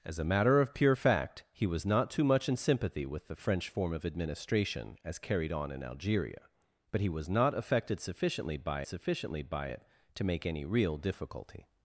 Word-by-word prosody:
As 80 0 -8
a 80 - -2
matter 100 - +6
of 140 -3 +3
pure 140 -2 +6
fact - - +2
he - - 0
was 85 0 -3
not 105 +1 +3
too 155 - +1
much 135 -1 +4
in 130 - +2
sympathy 120 - +1
with 75 +3 -8
the - - -9
French 95 -4 -1
form 90 -4 -2
of 80 - -6
administration 85 +5 -2
as - - -8
carried 80 0 -1
on 75 -3 -3
in 70 0 -8
Algeria, 85 - -3 0.4
but 110 - -1
he 100 - +2
was 80 0 -6
not 120 +9 +4
affected 120 -4 0
sufficiently 120 - -2
by 70 +1 -4
sufficiently 90 - -4
by 70 +1 -5
it 65 - -10 0.3
to - - -4
make 90 -2 -1
any 80 -4 -3
real 100 -4 +2
difficulty. 75 - -7
90 Hz, 200 wpm, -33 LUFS, 75-115 Hz, 0.4 s, matter